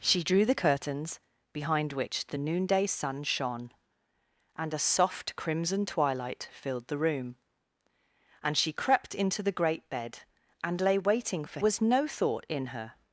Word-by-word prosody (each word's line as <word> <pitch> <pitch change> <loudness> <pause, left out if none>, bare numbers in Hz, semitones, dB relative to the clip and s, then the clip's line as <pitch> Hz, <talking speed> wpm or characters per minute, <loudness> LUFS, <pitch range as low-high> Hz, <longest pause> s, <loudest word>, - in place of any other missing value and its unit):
She 180 -2 +5
drew 190 +4 +5
the 260 +3 +3
curtains, 145 - 0 0.3
behind 150 0 -1
which 130 -2 -2
the 145 - -6
noonday 185 +6 +1
sun 140 -7 -2
shone; 120 -3 -2 0.8
and 160 0 -5
a 150 - +2
soft 185 0 +2
crimson 170 +5 -1
twilight 135 -7 -1
filled 125 -3 -6
the 145 - -3
room. 140 -6 -1 1.1
And 150 0 -1
she 155 - +4
crept 265 - +2
into 195 +1 0
the 200 - +2
great 165 -3 -1
bed 120 0 -6 0.4
and 175 +1 -2
lay 195 +1 +4
waiting 200 -4 +1
for - - -10
was 215 +1 +2
no 255 +6 +4
thought - - -1
in 140 -5 -3
her. 115 -2 -9
160 Hz, 155 wpm, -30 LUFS, 140-195 Hz, 1.1 s, She